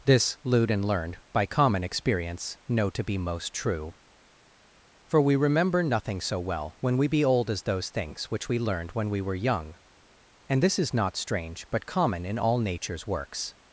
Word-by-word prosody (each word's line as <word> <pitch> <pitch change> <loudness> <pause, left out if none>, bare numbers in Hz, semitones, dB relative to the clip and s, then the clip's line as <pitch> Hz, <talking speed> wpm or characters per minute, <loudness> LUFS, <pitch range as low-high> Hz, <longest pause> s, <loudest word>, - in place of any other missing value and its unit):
This, 130 -4 +6
lewd 120 -4 +4
and 100 -2 +1
learned, 90 -4 -1
by 100 - +3
common 105 -6 +3
experience, 90 -1 -2
know 110 -5 +2
to 95 - -4
be 100 -3 -3
most 85 -2 -4
true. 80 +1 -3 1.1
For 155 - +5
we 140 0 +5
remember 165 +6 +4
nothing 110 - -1
so - - -1
well 85 -4 -5
when 125 -1 +1
we 140 +2 +4
be 150 0 +3
old 125 -4 +4
as 95 -5 -3
those 95 -3 -2
things - - -5
which - - -5
we 120 - 0
learned 90 -8 -3
when 105 +3 -2
we 100 -1 -1
were 95 0 -3
young. 90 -7 -1 0.7
And 135 -1 +2
this 190 +1 +4
is 170 -8 0
not 105 -6 0
strange, 85 -5 -4
but - - -2
common 85 +1 0
in 105 +5 -4
all 115 +2 +2
nature's 95 -7 -3
works. - - -5
105 Hz, 190 wpm, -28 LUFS, 90-130 Hz, 1.1 s, This